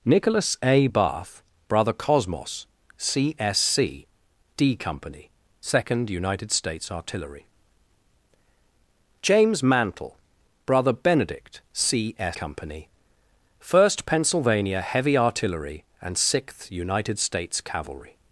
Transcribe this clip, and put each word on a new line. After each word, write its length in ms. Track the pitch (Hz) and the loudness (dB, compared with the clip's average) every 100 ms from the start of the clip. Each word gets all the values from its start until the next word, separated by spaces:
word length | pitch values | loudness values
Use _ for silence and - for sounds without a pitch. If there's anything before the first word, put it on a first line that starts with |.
Nicholas 540 | 117 185 220 220 - - | 4 4 4 0 -2 -2
A. 240 | 127 135 139 | 4 4 4
Bath 560 | 107 90 65 92 - _ _ _ | 2 2 -2 -12 -20 _ _ _
(Brother 240 | 107 110 | 2 2
Cosmos, 720 | - - 147 95 80 - - - _ _ _ | 0 2 2 2 -8 -8 -12 -14 _ _ _
C 400 | - 139 143 - | -4 -2 -2 -2
S 220 | 104 98 | -2 0
C), 480 | - - 101 69 - _ _ _ _ - | 0 0 -2 -4 -20 _ _ _ _ 0
D 180 | 139 | 0
Company, 560 | 117 - 73 - 76 - _ _ _ | 0 -6 -8 -10 -16 -20 _ _ _
Second 500 | - 127 - 120 117 | -2 -2 0 -2 -2
United 420 | 90 92 98 107 | -2 -2 -4 -4
States 380 | - 87 80 - | -4 -4 -8 -8
Artillery. 580 | 85 - 98 73 71 _ _ _ _ _ _ _ _ _ _ _ _ _ _ _ _ _ _ | -10 -8 -10 -10 -14 _ _ _ _ _ _ _ _ _ _ _ _ _ _ _ _ _ _
James 400 | - 208 220 196 | 2 4 4 4
Mantle 540 | 131 127 107 - 65 - _ _ _ _ - | 2 4 2 -4 -14 -16 _ _ _ _ 0
(Brother 280 | 131 131 | 2 2
Benedict, 680 | 113 175 165 87 71 - - _ | 2 2 2 2 -6 -14 -20 _
C 420 | - - 123 110 - | -4 -2 0 -2 -4
S 200 | 90 | -6
Company, 580 | - 85 85 78 76 - _ _ _ _ _ _ _ | -4 -8 -8 -12 -12 -16 _ _ _ _ _ _ _
First 460 | - 180 202 - | 2 6 6 2
Pennsylvania 760 | - 160 160 175 120 107 98 95 | -2 0 2 2 2 2 0 -2
Heavy 340 | 95 127 139 139 | -2 0 2 4
Artillery 680 | 117 - 107 85 73 78 _ _ | 2 2 -4 -4 -8 -12 _ _
and 160 | 90 90 | -8 -2
Sixth 520 | - 135 - - - | 0 -2 -4 -18 -10
United 480 | 90 87 101 107 104 | -8 -2 -2 -2 -4
States 440 | - 92 87 - | -4 -4 -4 -8
Cavalry. 560 | - - 76 67 - _ _ | -6 -8 -6 -12 -16 _ _